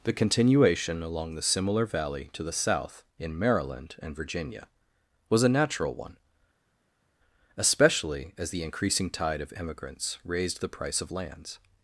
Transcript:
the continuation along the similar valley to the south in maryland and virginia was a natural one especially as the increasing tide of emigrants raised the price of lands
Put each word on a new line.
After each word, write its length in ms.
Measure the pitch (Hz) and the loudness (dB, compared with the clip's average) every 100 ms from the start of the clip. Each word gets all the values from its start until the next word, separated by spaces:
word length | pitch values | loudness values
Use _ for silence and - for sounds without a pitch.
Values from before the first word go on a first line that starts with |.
the 100 | - | -2
continuation 880 | 110 110 - 123 135 113 85 - 82 | 0 2 6 6 8 6 4 -2 -4
along 320 | 82 82 80 | -4 -4 -6
the 80 | 80 | -4
similar 420 | - 95 98 107 | 0 0 2 0
valley 460 | 113 82 73 71 69 | 0 -2 -4 -6 -10
to 80 | - | -8
the 100 | 80 | -6
south 520 | - - 82 - - _ _ | -2 0 0 -2 -14 _ _
in 180 | 82 80 | -8 0
maryland 600 | 117 107 67 65 - - | 2 2 0 -8 -12 -12
and 140 | 76 | -10
virginia 520 | 76 78 - 147 110 - _ _ _ _ _ _ | -8 -6 -6 -6 -10 -18 _ _ _ _ _ _
was 140 | 113 | 4
a 60 | 123 | 6
natural 440 | 135 151 - 73 | 4 2 0 -4
one 240 | - - - _ _ _ _ _ _ _ _ _ _ _ _ _ - | -4 -12 -16 _ _ _ _ _ _ _ _ _ _ _ _ _ 0
especially 800 | 101 - 156 - 82 71 67 - | 0 6 6 6 -2 -6 -8 -6
as 120 | 87 | -4
the 120 | 90 | -4
increasing 480 | 80 - 101 - 90 | -6 -2 0 2 -2
tide 300 | - 80 76 | 0 -2 -2
of 120 | 71 - | -6 -8
emigrants 640 | 82 76 67 - - - | -8 -8 -12 -8 -8 -8
raised 360 | 87 87 90 - | -4 -2 0 -2
the 80 | - | -6
price 320 | - 71 - | -6 -4 -4
of 100 | 87 | -4
lands 480 | 87 85 71 78 - _ _ | -6 -8 -10 -16 -16 _ _